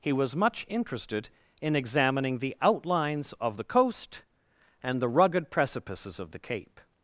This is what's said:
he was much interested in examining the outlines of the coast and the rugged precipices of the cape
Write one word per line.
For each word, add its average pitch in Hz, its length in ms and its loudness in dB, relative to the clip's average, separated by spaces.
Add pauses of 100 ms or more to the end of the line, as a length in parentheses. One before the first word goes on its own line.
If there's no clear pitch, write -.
he 151 100 -2
was 135 240 0
much 208 320 0
interested 117 600 -4 (320)
in 151 140 0
examining 135 640 2
the 135 200 -6
outlines 151 760 0
of 110 260 -4
the 110 60 -8
coast - 600 0 (580)
and 127 200 0
the 123 80 2
rugged 170 420 4
precipices 107 680 -2
of 82 140 -10
the 92 80 -12
cape - 400 -8 (240)